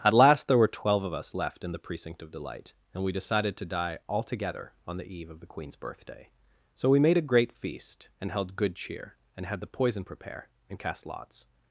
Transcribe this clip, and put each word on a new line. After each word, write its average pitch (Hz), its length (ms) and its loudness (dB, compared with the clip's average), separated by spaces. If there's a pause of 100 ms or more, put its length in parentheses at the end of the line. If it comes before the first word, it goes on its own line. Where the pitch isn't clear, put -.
At 107 120 6
last 139 320 8
there 131 100 6
were 113 100 8
twelve 104 360 0
of 90 100 -4
us 73 220 -8
left 82 280 -4
in 87 100 -6
the 82 60 -8
precinct 82 440 -10
of 80 80 -16
delight, 73 420 -12 (180)
and 95 120 -6
we 95 80 0
decided 104 460 0
to 98 80 -8
die 85 420 -4
all 104 160 -2
together 92 500 -8 (140)
on 87 100 -6
the 90 80 -8
eve 82 240 -12
of 80 120 -16
the 85 40 -16
Queen's 73 300 -12
birthday. - 540 -14 (440)
So - 160 0
we 139 100 8
made 160 180 6
a 170 40 4
great 123 300 4
feast - 580 -10 (100)
and 98 120 -4
held 98 240 -4
good 98 200 0
cheer, - 420 -12 (200)
and 95 80 -6
had 98 140 -6
the - 80 -10
poison 110 360 -2
prepare - 460 -14 (220)
and 92 80 -12
cast - 260 -6
lots. - 400 -12 (240)